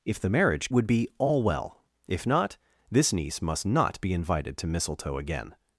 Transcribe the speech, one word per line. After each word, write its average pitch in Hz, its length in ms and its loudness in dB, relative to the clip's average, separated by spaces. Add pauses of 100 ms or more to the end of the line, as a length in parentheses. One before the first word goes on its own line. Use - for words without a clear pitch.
If 107 160 -4
the 95 100 0
marriage 120 420 2
would 123 160 4
be 117 220 2 (100)
all 139 240 2
well. 82 400 -2 (240)
If 90 220 -2
not, 175 300 0 (320)
this 135 200 4
niece 76 300 -2
must 80 240 -2
not 123 340 0
be 92 140 -2
invited 78 460 -2
to 87 80 -4
Mistletoe 78 500 -2
again. 73 380 -8 (240)